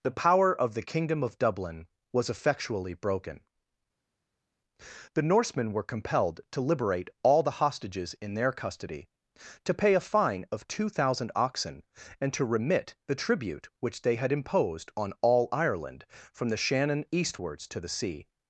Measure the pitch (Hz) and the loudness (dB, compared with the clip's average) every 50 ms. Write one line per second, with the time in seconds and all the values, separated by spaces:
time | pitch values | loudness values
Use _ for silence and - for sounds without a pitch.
0 | - 131 120 - - 170 180 190 190 185 180 - 123 120 107 113 - - - 160 | -4 -4 -4 2 4 6 6 8 6 4 4 2 0 0 0 -6 -6 -2 -2 -2
1 | 165 156 160 151 135 113 - _ 127 113 95 101 92 85 82 80 87 _ _ _ | 0 0 0 0 0 -2 0 _ 2 2 2 0 -6 -6 -8 -10 -14 _ _ _
2 | _ _ - 123 117 - 117 - - 151 139 - - - 117 98 92 92 87 - | _ _ 0 0 0 0 -4 0 0 0 0 0 -4 -4 -4 -4 -4 -6 -8 -4
3 | - 101 98 95 - 82 73 - _ _ _ _ _ _ _ _ _ _ _ _ | -2 -2 -2 -2 -4 -10 -14 -14 _ _ _ _ _ _ _ _ _ _ _ _
4 | _ _ _ _ _ _ _ _ _ _ _ _ _ _ _ _ - - - - | _ _ _ _ _ _ _ _ _ _ _ _ _ _ _ _ -20 -20 -20 -20
5 | - - _ 160 147 160 185 226 233 - - 143 117 110 98 107 - - 127 110 | -20 -2 _ 0 2 4 4 4 4 2 -2 -2 -2 0 -2 -4 -4 -4 -8 -8
6 | - - 160 135 101 87 82 - - _ - 139 127 139 170 135 120 101 92 90 | -4 0 0 2 2 0 -2 -6 -16 _ -6 -4 0 0 0 2 2 0 0 -2
7 | 90 - _ _ - 123 139 160 156 143 - - 156 147 - - - 104 92 95 | -4 -10 _ _ 4 6 6 6 4 2 0 2 0 0 0 -4 -10 -8 -6 -6
8 | 87 85 - _ 104 101 101 107 120 131 123 - - 101 - - - 80 80 71 | -6 -6 -10 _ -10 -8 -4 0 0 -2 -2 -2 -8 -8 -8 -8 -10 -10 -10 -12
9 | - _ _ _ _ _ _ _ - - - _ _ - 175 - 202 208 190 180 | -12 _ _ _ _ _ _ _ -20 -20 -20 _ _ -2 0 4 4 6 6 4
10 | - - - 214 196 135 101 92 - _ - 110 - - - - 214 214 - - | 2 2 2 2 4 2 0 -2 -6 _ -8 -8 -8 -10 -4 -4 -4 -2 0 0
11 | 143 131 127 - 123 104 - 98 120 131 - - - - 69 - _ _ _ - | 0 0 0 0 -4 -4 0 0 0 0 -2 -6 -8 -8 -10 -14 _ _ _ -20
12 | - - - _ 139 139 - - 143 113 117 110 113 147 185 - - - - _ | -20 -20 -8 _ -4 -2 0 0 0 0 2 0 2 2 0 0 0 -4 -20 _
13 | _ - 147 139 - - 240 175 117 92 73 69 - - _ _ - 117 - - | _ -4 -4 -4 0 0 0 0 -2 -6 -8 -8 -12 -20 _ _ -4 -4 -4 -2
14 | - 123 117 117 135 123 139 147 - - - 190 131 92 80 82 - - _ 107 | 0 0 0 0 0 -2 -2 -2 -2 0 2 2 2 2 -2 -8 -12 -10 _ -4
15 | 104 98 - _ - 117 123 123 120 - - 143 165 151 104 85 76 67 65 - | -4 -4 -2 _ 4 6 6 6 4 2 0 0 0 0 0 -2 -4 -8 -10 -14
16 | - _ - - - - _ - 127 117 107 104 - - 135 131 143 147 147 147 | -20 _ -20 -20 -20 -20 _ -4 -2 -2 0 0 0 0 2 2 2 2 0 -2
17 | 147 _ - 175 170 - - - 90 80 73 - - - - 101 82 87 - - | -2 _ -2 -2 0 -2 -4 -6 -8 -8 -8 -10 -14 -10 -8 -8 -6 -6 -6 -4
18 | 120 98 80 73 - _ _ _ _ | -4 -4 -4 -6 -12 _ _ _ _